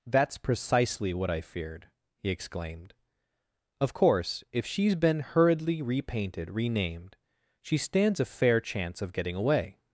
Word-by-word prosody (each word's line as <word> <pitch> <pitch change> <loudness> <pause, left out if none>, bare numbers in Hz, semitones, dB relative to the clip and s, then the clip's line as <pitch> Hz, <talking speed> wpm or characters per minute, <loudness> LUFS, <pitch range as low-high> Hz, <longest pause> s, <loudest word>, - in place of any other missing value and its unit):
"That's 135 +3 +2
precisely 120 -5 +1
what 90 +1 -2
I 80 -2 -2
feared!" 80 -1 -10 0.3
he 100 - -4
exclaimed. 85 -1 -8 0.9
"Of - - 0
course, - - +3
if 120 -1 -2
she's 200 -1 +2
been 160 -2 +3
hurriedly 165 +1 +3
repainted 110 - -4
renamed, 95 -6 -3 0.5
she 155 - 0
stands 195 +5 +2
a 130 - +2
fair 115 +3 +3
chance 95 -5 -6
of 95 -3 -5
getting 90 -1 -4
away. 120 -1 0
115 Hz, 140 wpm, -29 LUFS, 90-145 Hz, 0.9 s, course